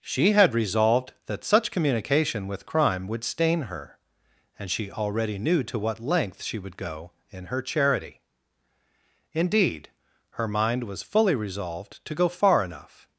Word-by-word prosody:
She 175 +11 +2
had 205 - +7
resolved 115 +3 +2
that - - -6
such 225 +2 +4
communication 140 - 0
with 100 -1 -8
crime 95 -13 +1
would 115 +1 -5
stain 165 +2 +1
her, 80 - -11 0.6
and 100 -3 -6
she 105 -3 -2
already 105 0 -3
knew 160 - +2
to 115 - -5
what 110 +1 -3
length 120 - -1
she 110 - -4
would 95 -2 -11
go 80 +1 -8 0.2
in 95 -3 -12
her 130 +4 -3
charity. 140 +1 0 1.1
Indeed, 175 - +1 0.4
her 115 -1 -3
mind 110 +4 0
was 100 -4 -7
fully 205 -5 +3
resolved 100 -4 -7
to 155 - -6
go 180 +1 +3
far 180 - +4
enough. 85 -4 -13
115 Hz, 155 wpm, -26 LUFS, 100-160 Hz, 1.1 s, had